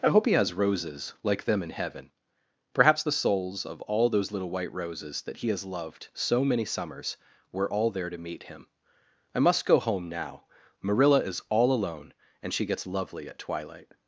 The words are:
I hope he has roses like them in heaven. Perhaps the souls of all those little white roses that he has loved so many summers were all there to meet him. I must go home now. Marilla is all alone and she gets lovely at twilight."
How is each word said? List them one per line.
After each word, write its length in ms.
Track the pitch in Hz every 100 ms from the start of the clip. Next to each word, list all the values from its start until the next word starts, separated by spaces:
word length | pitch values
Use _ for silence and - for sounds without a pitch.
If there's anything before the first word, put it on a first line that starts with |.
I 60 | 156
hope 160 | 185
he 80 | 233
has 200 | 160 101
roses 600 | 87 101 95 80 71 - -
like 220 | 107 101
them 180 | - 104
in 80 | 85
heaven. 400 | - 85 71 65 _ _ _ _ _ _
Perhaps 300 | - 131 156
the 100 | 156
souls 540 | - 113 98 92 98
of 160 | 90 80
all 260 | - 107 120
those 220 | 107 98
little 180 | 101 90
white 240 | 92 90
roses 500 | 92 85 80 76 73
that 160 | - -
he 100 | 117
has 160 | 95
loved 440 | 98 90 80 - -
so 320 | - - 120
many 200 | 139 120
summers 520 | 107 - 82 71 - - _ _ _
were 180 | 95 98
all 220 | 101 113
there 180 | 95 87
to 80 | 85
meet 280 | 85 82
him. 220 | - 78 - _ _ _ _ _ _
I 60 | 127
must 240 | 156 170
go 140 | - 156
home 300 | 120 98 87
now. 340 | 85 73 69 _ _ _ _
Marilla 380 | 98 107 143 139
is 240 | 95 90 -
all 240 | 110 127
alone 400 | 127 92 80 73 _ _ _
and 120 | 92
she 120 | -
gets 220 | 101 95 92
lovely 400 | 95 92 82 71
at 120 | -
twilight." 540 | - 80 78 82 - -